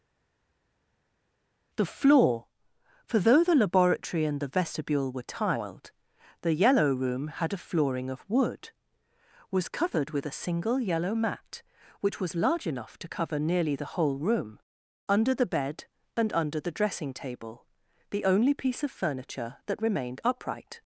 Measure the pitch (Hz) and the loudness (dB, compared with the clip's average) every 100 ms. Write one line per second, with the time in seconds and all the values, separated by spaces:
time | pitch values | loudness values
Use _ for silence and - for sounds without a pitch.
0 | _ _ _ _ _ _ _ _ _ _ | _ _ _ _ _ _ _ _ _ _
1 | _ _ _ _ _ _ _ - 185 - | _ _ _ _ _ _ _ -4 -4 2
2 | 269 294 156 117 - _ _ _ _ _ | 6 6 6 2 -6 _ _ _ _ _
3 | _ 220 180 285 349 311 196 190 180 - | _ 2 6 6 6 4 4 4 4 2
4 | - 170 151 143 143 185 175 - - 143 | -2 -2 0 -2 -2 -2 -2 -6 -2 -2
5 | 135 127 - - 208 127 104 110 - _ | 0 -6 -10 -4 -2 -2 -4 -10 -20 _
6 | _ _ - _ 170 156 214 262 147 131 | _ _ -20 _ -2 2 4 4 2 2
7 | 127 123 156 - 170 196 - 170 139 127 | 0 -2 -6 -4 -4 -4 -4 0 0 -2
8 | 127 131 - 240 190 104 - _ _ _ | -6 -8 -2 0 0 -2 -14 _ _ _
9 | _ _ _ - _ 185 175 - 349 170 | _ _ _ -20 _ -4 -2 -4 -2 -2
10 | 139 147 139 - - 170 214 262 208 165 | -2 -4 -6 -8 -4 -2 0 -2 0 -2
11 | 175 226 220 127 _ - _ _ - - | -2 -2 -2 -4 _ -20 _ _ -20 -4
12 | 202 - 175 170 220 330 185 127 113 - | -4 -2 -4 0 0 0 -2 -6 -8 -12
13 | 175 - 165 147 151 180 160 143 139 - | -10 -6 -2 0 0 0 0 -2 -4 0
14 | 151 139 160 226 107 107 _ _ _ _ | 0 0 0 -2 -4 -12 _ _ _ _
15 | - 202 220 254 214 160 135 156 - _ | 0 2 2 2 0 0 -2 -6 -16 _
16 | _ - 220 170 151 151 170 160 208 - | _ -2 0 0 0 -2 -6 -2 -2 -2
17 | 143 131 139 123 113 120 _ _ _ _ | -8 -6 -10 -8 -10 -12 _ _ _ _
18 | _ 202 190 190 247 277 269 - 285 - | _ -2 2 4 2 2 -2 -2 -6 -2
19 | 170 131 123 - 117 123 - 196 220 180 | -2 -2 -6 -8 -8 -8 -6 -2 0 0
20 | 123 127 240 254 - 120 - - _ | -4 -2 -2 -2 -6 -8 -12 -20 _